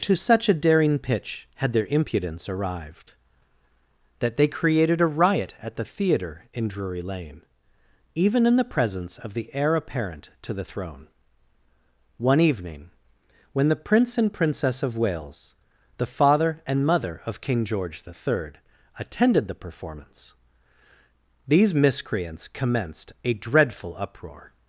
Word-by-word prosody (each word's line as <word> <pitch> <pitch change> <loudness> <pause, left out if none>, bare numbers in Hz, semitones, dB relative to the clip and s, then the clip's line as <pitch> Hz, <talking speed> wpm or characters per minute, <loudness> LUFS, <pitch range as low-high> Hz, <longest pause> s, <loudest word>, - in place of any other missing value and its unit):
To 195 - +3
such 230 +3 +4
a 200 - +6
daring 155 -1 +4
pitch - - -4
had 135 -3 -2
their 110 -2 +2
impudence 100 - -2
arrived, 90 -5 -7 1.0
that 120 -1 -2
they 145 +2 +5
created 160 +2 +2
a 170 - +6
riot 170 +5 +2
at 115 0 -9
the 115 - -5
theatre 95 - -2
in 115 -2 -3
Drury 95 -3 -6
Lane, 90 -5 -10 0.7
even 210 +8 +4
in 240 - +5
the 255 - +4
presence 95 - -3
of 115 -4 -11
the 115 - -5
heir 145 +4 +2
apparent 120 - -5
to - - -7
the - - -6
throne. - - -10 1.1
One 130 +5 +4
evening 90 - 0 0.6
when 140 +2 +2
the 155 - +4
Prince 235 +8 +2
and 220 -3 +3
Princess 145 - 0
of 120 -4 -3
Wales, 85 -8 -4 0.4
the 125 - -1
father 150 +5 +3
and 135 +1 0
mother 125 - 0
of 115 -3 -7
King 120 -4 -1
George 95 -6 -5
the 85 - -15
Third., - - -4 0.4
attended 240 - +2
the 95 - -6
performance, 80 -4 -13 1.1
these 175 +8 +5
miscreants 110 - 0
commenced 120 - -3
a 120 - +2
dreadful 120 +3 +2
uproar. - - -11
125 Hz, 140 wpm, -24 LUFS, -, 1.1 s, a